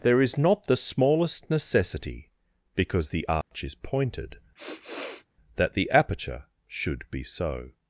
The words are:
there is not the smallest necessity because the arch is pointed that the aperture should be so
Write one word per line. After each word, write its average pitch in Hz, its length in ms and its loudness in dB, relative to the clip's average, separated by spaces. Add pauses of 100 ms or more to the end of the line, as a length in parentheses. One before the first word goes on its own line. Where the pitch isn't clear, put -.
there 123 200 4
is 127 140 2
not 170 300 4
the 127 120 4
smallest 156 720 2
necessity - 800 0 (440)
because 87 340 0
the - 180 -2
arch - 380 -2
is 67 100 -8
pointed - 600 -6 (1200)
that - 200 -2
the - 180 -2
aperture - 540 0 (220)
should - 440 -6
be 65 120 -6
so 65 480 -6 (200)